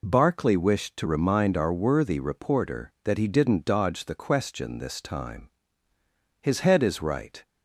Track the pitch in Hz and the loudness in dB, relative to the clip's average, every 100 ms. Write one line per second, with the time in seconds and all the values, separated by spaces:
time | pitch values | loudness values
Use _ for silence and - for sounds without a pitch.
0 | 92 123 156 - 135 95 92 101 - - | 2 4 4 2 2 4 2 0 -2 -6
1 | 78 78 90 104 104 85 80 87 110 147 | -2 0 2 2 2 2 0 0 0 0
2 | 131 76 67 69 - 135 78 58 57 _ | 0 -2 -2 -6 -2 -2 -2 -8 -12 _
3 | - 104 107 135 143 95 76 104 92 80 | -4 -2 2 2 2 2 2 0 0 -4
4 | - 80 - 143 - - 60 58 64 - | -10 -12 -2 -2 -2 -10 -10 -8 -10 -10
5 | - 76 62 57 - _ _ _ _ _ | -8 -8 -8 -12 -20 _ _ _ _ _
6 | _ _ _ _ - 127 180 185 113 - | _ _ _ _ -4 0 4 4 4 0
7 | 78 69 53 - _ _ | -4 -4 -8 -20 _ _